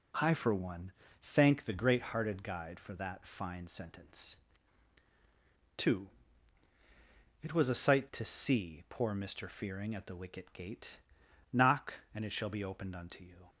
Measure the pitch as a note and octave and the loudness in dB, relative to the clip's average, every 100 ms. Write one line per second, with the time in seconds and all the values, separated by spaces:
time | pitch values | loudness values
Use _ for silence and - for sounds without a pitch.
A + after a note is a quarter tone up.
0 | _ - D#3 D#3 A#2 G2 F#2 F2 F#2 _ | _ 0 2 4 4 2 -2 -6 -10 _
1 | - _ - - C#3+ C#3+ - F#2 B2 B2 | -20 _ 2 8 8 6 0 0 4 4
2 | - A2+ G#2+ F#2+ G#2 F2 E2 F2+ - F#2 | 2 -2 -2 -4 -6 -6 -6 -10 -12 -6
3 | F#2+ F#2 - - F#2 F2 F2 - E2+ F2 | -6 -6 -12 -8 -6 -6 -8 -10 -12 -14
4 | - - - - _ _ _ _ _ _ | -16 -14 -14 -14 _ _ _ _ _ _
5 | _ _ _ _ _ _ _ - C#3+ G2+ | _ _ _ _ _ _ _ -2 0 0
6 | G2 _ _ _ _ _ _ _ _ - | -4 _ _ _ _ _ _ _ _ -20
7 | - - _ _ D3+ D#3+ B2+ A#2+ - C#3 | -20 -20 _ _ -2 2 4 4 6 4
8 | C3+ - A2+ - - B2 E2+ D#2 - - | 2 -4 0 2 4 2 0 -12 -16 -2
9 | A2+ G2+ F#2+ - F2 - G#2 F#2+ G#2 G#2 | -2 0 -4 -8 -10 -8 -8 -6 -6 -6
10 | - F2+ F#2 - - - F2+ - - - | -10 -12 -10 -12 -14 -12 -10 -10 -14 -18
11 | _ _ _ - _ B2 B2+ C#3+ - - | _ _ _ -20 _ 4 6 6 -2 -16
12 | _ G#2+ G#2+ - G#2+ G#2 G2 F#2+ F#2+ F2+ | _ -8 -6 -4 -4 -4 -6 -6 -8 -8
13 | F2 - F2 F2 F2+ _ | -10 -14 -18 -20 -20 _